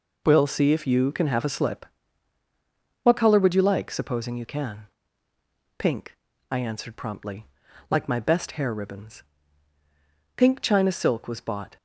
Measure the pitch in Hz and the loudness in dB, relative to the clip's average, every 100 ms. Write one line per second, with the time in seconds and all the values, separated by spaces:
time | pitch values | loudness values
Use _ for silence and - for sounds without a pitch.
0 | _ _ 160 151 143 - 143 156 135 127 | _ _ 4 4 4 2 2 2 2 2
1 | 131 - 151 120 143 - 135 104 - _ | 2 0 0 0 -2 -2 -4 -4 -14 _
2 | _ _ _ _ _ _ _ _ _ _ | _ _ _ _ _ _ _ _ _ _
3 | 240 240 226 208 185 180 190 165 95 - | 2 4 4 4 4 2 2 0 -4 -8
4 | - 120 117 120 120 143 131 104 104 _ | -4 -6 -4 -8 -8 -6 -6 -8 -16 _
5 | _ _ _ _ _ _ _ _ 180 131 | _ _ _ _ _ _ _ _ -2 -2
6 | - _ _ _ _ 127 120 110 - - | -10 _ _ _ _ -4 -4 -6 -10 -10
7 | 113 101 104 101 - _ _ - _ 151 | -10 -8 -10 -10 -14 _ _ -20 _ -4
8 | - 123 113 175 - - 135 107 101 101 | -2 -2 0 0 -2 -6 -4 -4 -8 -10
9 | 107 - _ _ _ _ _ _ _ _ | -14 -20 _ _ _ _ _ _ _ _
10 | _ _ _ - 254 262 - 202 190 180 | _ _ _ 2 2 2 2 4 4 2
11 | 151 117 - 117 - 101 101 - | 0 0 -4 -8 -6 -6 -8 -16